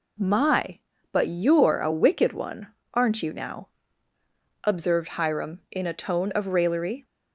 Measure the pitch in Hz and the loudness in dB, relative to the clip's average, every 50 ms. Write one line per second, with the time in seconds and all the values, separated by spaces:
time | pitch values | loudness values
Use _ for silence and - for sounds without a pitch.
0 | _ _ _ - 196 185 202 220 277 311 254 156 - - 180 _ _ _ _ _ | _ _ _ -4 0 0 2 2 4 2 2 2 0 -4 -12 _ _ _ _ _
1 | _ _ - 180 165 - 170 175 185 262 330 320 247 160 156 - - 156 160 156 | _ _ 0 0 0 0 -2 0 2 4 6 6 6 4 2 0 -2 -2 0 4
2 | 190 302 - - 247 - - - - 80 80 - 208 - _ _ _ _ - 233 | 2 2 4 4 0 0 0 -4 -8 -8 -8 -12 -14 -18 _ _ _ _ -2 0
3 | 247 226 220 - - 156 - - 123 - - - 190 _ _ _ _ _ _ _ | 0 0 0 -2 -4 -4 -6 -6 -10 -8 -10 -12 -14 _ _ _ _ _ _ _
4 | _ _ _ _ _ _ _ _ _ _ _ _ - 214 190 175 - 180 170 170 | _ _ _ _ _ _ _ _ _ _ _ _ -2 -2 -2 0 0 0 0 0
5 | 160 - - - 165 156 156 151 151 156 165 - _ _ - 185 180 175 160 - | -2 -4 -4 -2 -2 -2 0 -2 -4 -6 -8 -14 _ _ -8 -6 -4 -4 -6 -6
6 | - - 175 175 185 202 - 208 196 196 185 180 170 170 170 170 170 180 233 285 | -4 -2 -2 0 0 2 0 0 0 2 2 2 2 2 0 -2 -4 -4 -6 -8
7 | _ _ _ _ _ _ | _ _ _ _ _ _